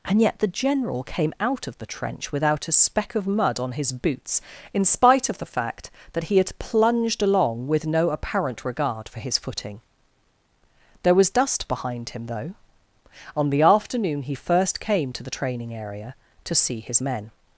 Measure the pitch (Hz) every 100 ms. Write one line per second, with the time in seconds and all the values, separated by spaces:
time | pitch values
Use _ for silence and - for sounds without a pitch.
0 | - 208 226 - 202 - 262 277 233 127
1 | - - 156 - 226 269 - - 110 -
2 | 120 - - 143 151 151 - - - -
3 | 208 220 190 208 170 120 127 123 135 127
4 | 160 127 - - - - - 202 190 -
5 | 247 262 - 185 - - 117 - - -
6 | - 170 - 196 185 - - 220 220 233
7 | 233 - 202 196 135 117 131 156 156 160
8 | 170 151 - 202 147 117 127 120 139 110
9 | - - 98 - - - 110 107 _ _
10 | _ _ _ _ _ _ _ _ _ _
11 | 180 180 185 240 269 - - 123 127 120
12 | 117 120 117 113 139 208 _ _ _ _
13 | _ - - - 147 143 160 208 - 240
14 | 196 143 131 135 - 175 190 - - 202
15 | 135 - 127 - 131 123 117 113 107 104
16 | 110 - _ _ - 165 - 117 - 120
17 | 135 117 104 _ _